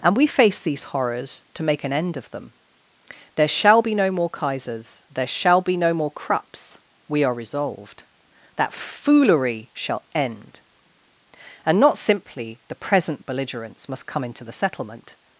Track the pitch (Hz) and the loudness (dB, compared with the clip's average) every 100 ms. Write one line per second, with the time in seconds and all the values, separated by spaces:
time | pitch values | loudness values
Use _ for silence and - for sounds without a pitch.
0 | 170 202 294 - 220 - 165 143 - 139 | 2 2 2 4 4 2 -6 -6 -6 -4
1 | 123 120 131 - _ - 160 147 139 143 | -2 -4 -8 -10 _ -4 -2 -2 -2 -2
2 | 180 147 - - - _ _ _ _ _ | -2 -6 -10 -14 -16 _ _ _ _ _
3 | _ - - - 156 - 208 226 226 208 | _ -20 -8 0 2 4 6 6 4 0
4 | 190 185 170 - 143 135 127 113 113 - | 0 0 -2 -2 -4 -4 -6 -10 -10 -12
5 | _ - 127 - 180 180 185 180 170 165 | _ -6 -4 0 4 4 4 0 2 2
6 | 151 - - 190 _ - - - _ _ | -2 -6 -2 -2 _ -12 -10 -14 _ _
7 | - 151 139 120 113 143 143 101 104 - | -4 0 2 0 -6 -4 -4 -6 -16 -20
8 | _ _ _ _ _ - - - - - | _ _ _ _ _ -2 -2 -2 -14 -4
9 | - 294 262 156 127 113 113 - - 110 | 4 6 8 6 2 -4 -10 -10 -4 -4
10 | _ 160 131 107 - - _ _ _ _ | _ -2 -2 -6 -18 -20 _ _ _ _
11 | _ _ _ - - - - 180 285 - | _ _ _ -20 -20 -6 0 4 4 4
12 | - 202 - - 113 113 _ - - 190 | 0 0 -2 -10 -10 -12 _ -12 2 2
13 | 170 143 - 131 131 123 113 - - 131 | 2 -6 -6 -6 -4 -8 -10 -14 -10 -10
14 | - 147 123 117 113 - 196 - 110 113 | -6 -6 -6 -10 -14 -4 -4 -4 -10 -12
15 | - - _ | -18 -20 _